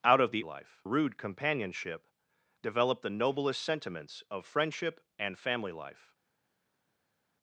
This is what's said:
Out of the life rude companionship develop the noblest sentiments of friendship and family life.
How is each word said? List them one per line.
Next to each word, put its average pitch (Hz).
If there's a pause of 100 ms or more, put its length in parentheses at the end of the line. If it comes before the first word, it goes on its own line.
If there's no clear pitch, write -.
Out 127
of 123
the 110
life 71
rude 131
companionship 101 (560)
develop 120
the 104
noblest 135
sentiments 90
of 98
friendship 160 (200)
and 101
family 117
life. 76 (1300)